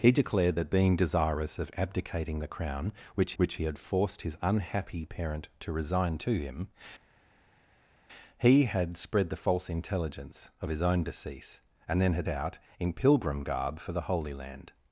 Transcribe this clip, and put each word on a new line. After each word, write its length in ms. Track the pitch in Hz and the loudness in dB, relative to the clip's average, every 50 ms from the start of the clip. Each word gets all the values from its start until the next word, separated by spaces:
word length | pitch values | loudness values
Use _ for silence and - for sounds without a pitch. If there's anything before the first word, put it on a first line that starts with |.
He 100 | - 123 | 8 8
declared 460 | 127 143 127 - - 98 87 90 82 | 6 6 2 4 2 4 4 4 2
that 160 | 85 82 - | 2 -2 2
being 240 | - 95 95 92 92 | 4 4 6 6 6
desirous 640 | 87 92 80 90 85 78 78 76 73 76 78 - - | 4 4 2 2 2 2 2 0 -2 -2 -4 -4 -8
of 140 | 80 - - | -8 -6 -2
abdicating 640 | - 85 90 - 92 - - - 82 80 78 78 78 | -4 -4 -2 -2 -6 -6 -4 -4 -4 -4 -2 -4 -4
the 80 | 78 | -6
crown 460 | - - - 85 73 67 67 78 104 - - - - - | -6 -4 -4 -4 -4 -2 -2 -4 -4 -6 -8 -20 -8 0
which 160 | - 92 - - - | 0 0 0 2 0
which 160 | 92 - - | 0 0 0
he 100 | - 80 | -4 -2
had 140 | 78 73 - | -4 -4 -6
forced 420 | - - - 92 101 101 - - | -6 -2 0 0 0 0 -2 -6
his 160 | - 82 78 - | -6 -6 -6 -2
unhappy 640 | - 92 104 107 90 - - 101 90 - - 85 78 | 0 0 0 0 -2 -2 -4 -4 -4 -4 -8 -8 -8
parent 420 | - - - 85 78 76 78 78 - _ _ | -8 -6 -4 -4 -4 -4 -6 -8 -12 _ _
to 120 | - - | -8 -4
resign 460 | 78 80 78 73 90 92 92 85 80 78 | -4 -4 -2 0 0 0 2 0 -2 -2
to 200 | - 127 117 87 | -2 -2 0 0
him, 300 | 71 67 64 76 95 - _ _ - - - - _ _ _ _ _ _ _ _ _ _ _ _ _ _ _ _ _ _ _ _ _ _ - - - - _ _ | -2 -6 -6 -8 -10 -10 _ _ -20 -20 -20 -20 _ _ _ _ _ _ _ _ _ _ _ _ _ _ _ _ _ _ _ _ _ _ -20 -20 -20 -20 _ _
he 260 | - 120 131 143 139 | 6 6 8 8 6
had 340 | 107 - 95 90 85 85 - | 4 2 0 0 0 -4 -8
spread 320 | - - - 104 98 82 | -8 0 2 2 2 2
the 40 | 92 | -4
false 360 | - - 101 92 90 - - | -2 0 0 0 0 0 -2
intelligence 800 | 85 82 80 - 101 90 82 78 73 - 71 67 - - - - _ _ | -4 -4 -2 -2 -2 -2 -2 -2 -4 -8 -12 -12 -14 -16 -16 -18 _ _
of 80 | - 78 | -4 -4
his 140 | 78 76 | -2 0
own 200 | 85 90 90 90 | 2 2 2 2
decease, 560 | 80 - - - - - 69 65 - - - - _ _ _ _ _ - | 0 0 -6 -8 -8 -10 -10 -10 -14 -16 -18 -18 _ _ _ _ _ 0
and 140 | 82 90 | 2 4
then 100 | 92 92 | 4 4
had 160 | 87 87 76 | 2 0 0
out, 320 | 82 73 69 71 82 - - _ _ - | -2 -2 -2 -4 -6 -6 -10 _ _ -8
in 140 | _ 87 90 | _ -2 -2
pilgrim 520 | 87 - - 135 147 127 98 80 71 71 73 | -2 2 4 4 4 4 2 -2 -2 -2 -4
garb, 360 | - 69 65 67 69 76 80 | -4 -2 -2 -2 -4 -4 -6
for 140 | - - 85 | -10 -6 -6
the 80 | 87 | -4
Holy 320 | 80 - 95 85 78 76 69 | -2 -2 -2 -2 -2 -4 -8
Land. 400 | 69 67 67 67 65 - - _ _ _ _ | -8 -10 -12 -12 -14 -16 -20 _ _ _ _